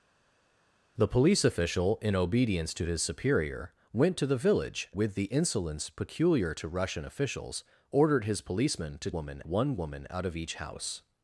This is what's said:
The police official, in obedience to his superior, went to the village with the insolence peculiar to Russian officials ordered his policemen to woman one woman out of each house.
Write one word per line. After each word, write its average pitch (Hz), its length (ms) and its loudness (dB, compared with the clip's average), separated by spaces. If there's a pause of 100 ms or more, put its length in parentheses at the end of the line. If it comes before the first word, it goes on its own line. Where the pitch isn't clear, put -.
(960)
The 107 100 6
police 151 360 6
official, 90 560 2
in 104 160 2
obedience 90 560 0
to 87 140 -2
his 85 160 -2
superior, 82 720 -2 (160)
went 165 260 2
to 143 100 0
the 135 100 2
village 120 600 0
with 104 180 0
the 98 120 0
insolence 95 640 -2
peculiar 110 640 0
to - 120 -8
Russian 87 380 -2
officials - 580 -6 (300)
ordered 143 320 4
his 104 180 -2
policemen 90 560 -2
to - 140 -6
woman 71 320 -6
one 110 320 0
woman 71 340 -6
out 90 140 -4
of 85 100 -2
each 82 200 -6
house. - 480 -10 (200)